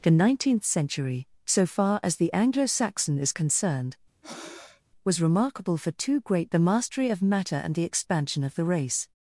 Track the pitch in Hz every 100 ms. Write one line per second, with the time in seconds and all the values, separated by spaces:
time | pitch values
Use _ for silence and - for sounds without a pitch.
0 | 170 165 208 269 277 226 - 180 143 -
1 | 135 127 - - - - 180 - 196 208
2 | 185 - 170 180 240 262 262 - 220 -
3 | - 143 139 - 151 - 190 135 127 -
4 | _ _ - - - - - _ _ _
5 | 190 170 165 175 262 - 185 165 170 -
6 | - 285 - 180 165 170 170 220 240 -
7 | 254 190 196 196 185 143 151 160 165 -
8 | - 170 143 147 139 - 165 175 127 -
9 | - _